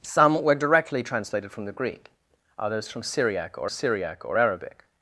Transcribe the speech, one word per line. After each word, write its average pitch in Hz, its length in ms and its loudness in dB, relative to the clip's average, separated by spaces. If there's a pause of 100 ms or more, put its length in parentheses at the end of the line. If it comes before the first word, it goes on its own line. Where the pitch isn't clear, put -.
Some 151 400 4
were 147 140 6
directly 147 480 2
translated 101 480 -4
from 107 140 -10
the 101 60 -6
Greek, - 400 -6 (460)
others 107 320 -4
from 117 140 -10
Syriac 101 540 -2
or 78 140 -4
Syriac 95 560 -2
or 69 140 0
Arabic. 95 460 0 (180)